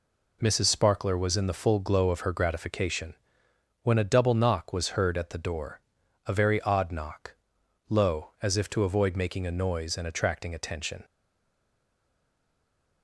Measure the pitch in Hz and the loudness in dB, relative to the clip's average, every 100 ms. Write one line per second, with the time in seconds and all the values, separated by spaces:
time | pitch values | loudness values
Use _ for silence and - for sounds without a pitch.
0 | _ _ _ _ 113 - 101 - 107 98 | _ _ _ _ 0 2 0 4 4 4
1 | 98 90 92 98 95 87 113 104 98 95 | 0 0 0 0 -2 0 2 2 2 2
2 | 92 87 95 87 85 80 - - 92 - | 4 0 -4 0 -2 -2 -8 -4 -4 -4
3 | 85 - _ _ _ _ _ _ 117 113 | -8 -14 _ _ _ _ _ _ 2 2
4 | 101 127 127 113 120 95 - 92 - - | 4 4 4 4 2 2 -2 -4 -2 0
5 | 92 87 85 85 87 82 71 - _ _ | 0 0 -6 -6 -6 -6 -8 -12 _ _
6 | _ _ - 98 104 107 - 98 82 82 | _ _ -4 2 2 2 2 2 0 -4
7 | 76 - - _ _ _ _ _ _ 107 | -8 -12 -20 _ _ _ _ _ _ 2
8 | 98 78 - _ 107 95 98 - 95 101 | 2 0 -6 _ -2 -2 -2 -2 0 2
9 | 98 92 92 98 90 87 95 85 82 - | 0 0 -4 -4 -4 -2 -2 -2 -6 -6
10 | 85 - 95 82 87 82 - 82 - 92 | -6 -2 -2 -2 -8 -10 -8 -8 -8 -10
11 | - _ _ _ _ _ _ _ _ _ | -18 _ _ _ _ _ _ _ _ _
12 | _ _ _ _ _ _ _ _ _ _ | _ _ _ _ _ _ _ _ _ _